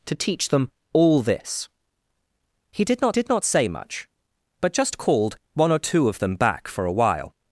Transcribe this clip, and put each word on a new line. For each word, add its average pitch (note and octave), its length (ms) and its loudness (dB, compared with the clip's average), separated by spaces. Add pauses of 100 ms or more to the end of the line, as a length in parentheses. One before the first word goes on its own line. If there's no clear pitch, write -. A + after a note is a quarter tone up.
To D3+ 100 -4
teach - 340 -4
them C3+ 200 0 (240)
all D#3+ 280 4
this - 480 -4 (1000)
he G3+ 140 -2
did B3 160 0
not A#3 160 0
did A#3 160 -2
not A3+ 160 0
say C3+ 240 0
much, - 400 -10 (520)
but F3+ 120 0
just - 260 -2
called A2 380 0 (180)
one D#3+ 160 2
or D#3+ 80 2
two D3+ 300 2
of G2+ 100 -2
them F#2+ 160 -2
back F#2+ 320 0
for - 180 -4
a F2+ 80 0
while. F#2 400 0 (200)